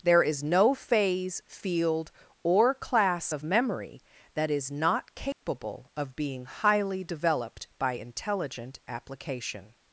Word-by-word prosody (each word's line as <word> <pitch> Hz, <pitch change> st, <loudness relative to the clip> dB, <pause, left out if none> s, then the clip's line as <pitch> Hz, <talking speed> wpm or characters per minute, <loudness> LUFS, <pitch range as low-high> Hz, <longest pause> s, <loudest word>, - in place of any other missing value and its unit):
There 170 Hz, 0 st, +8 dB
is 145 Hz, -2 st, -1 dB
no 185 Hz, -, +6 dB
phase, 185 Hz, -8 st, +1 dB
field, 165 Hz, -4 st, -1 dB, 0.3 s
or 210 Hz, +9 st, +6 dB
class 190 Hz, -, +2 dB
of 150 Hz, -1 st, -4 dB
memory 220 Hz, +11 st, 0 dB, 0.3 s
that 155 Hz, -1 st, 0 dB
is 145 Hz, -2 st, -1 dB
not 160 Hz, +5 st, 0 dB
capable 275 Hz, +1 st, -6 dB
of 140 Hz, -3 st, -5 dB
being 135 Hz, -4 st, -4 dB
highly 200 Hz, +4 st, +2 dB
developed 160 Hz, -8 st, -2 dB
by 130 Hz, -2 st, 0 dB
intelligent 125 Hz, -, -5 dB
application. 120 Hz, -, -7 dB
160 Hz, 120 wpm, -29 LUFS, 135-190 Hz, 0.3 s, There